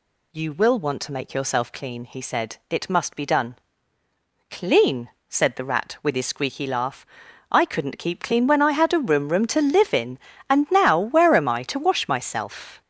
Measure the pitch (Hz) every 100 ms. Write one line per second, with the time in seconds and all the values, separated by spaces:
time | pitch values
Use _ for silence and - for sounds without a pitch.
0 | _ _ _ 156 160 147 226 247 151 135
1 | - 139 - 135 131 127 120 - 135 120
2 | 120 131 - 120 113 - _ - - 180
3 | - - 143 151 120 123 _ _ _ _
4 | _ _ _ _ _ - 175 - 403 131
5 | 120 _ _ - 143 123 131 123 - -
6 | 151 127 123 - 139 - 135 123 127 -
7 | _ - - - _ 254 339 - 139 -
8 | 170 175 - 233 247 294 294 285 320 339
9 | 220 147 143 175 226 311 285 339 427 127
10 | 117 127 - - - 277 294 381 359 160
11 | 214 320 339 220 143 120 131 277 330 -
12 | - 127 - 117 101 - - -